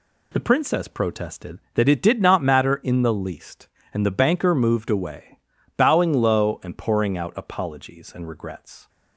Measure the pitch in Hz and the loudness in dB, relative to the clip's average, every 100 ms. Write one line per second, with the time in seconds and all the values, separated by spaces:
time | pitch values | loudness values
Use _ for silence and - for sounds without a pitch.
0 | _ _ _ - - 277 294 101 - - | _ _ _ -6 0 0 0 -6 -6 -4
1 | 92 - 82 - - 85 _ - 123 143 | -4 -4 -10 -10 -14 -14 _ 2 2 4
2 | 208 247 185 185 135 135 135 139 - 127 | 2 4 4 4 4 2 2 -2 0 0
3 | 120 107 95 82 - - - _ _ 104 | 2 0 -4 -8 -16 -20 -20 _ _ -2
4 | 101 95 135 175 180 156 117 117 107 101 | -2 2 0 2 0 2 2 0 0 -4
5 | 85 71 - - _ _ _ - 131 160 | -4 -10 -18 -20 _ _ _ 0 4 4
6 | 175 139 113 110 107 - 90 - - 107 | 2 2 2 2 0 -2 -10 -8 -2 0
7 | 104 92 87 - - - 90 76 - 85 | 0 -2 -6 -10 -10 -8 -8 -8 -16 -20
8 | 80 87 82 78 80 76 - - _ _ | -16 -12 -12 -10 -12 -14 -18 -20 _ _
9 | _ | _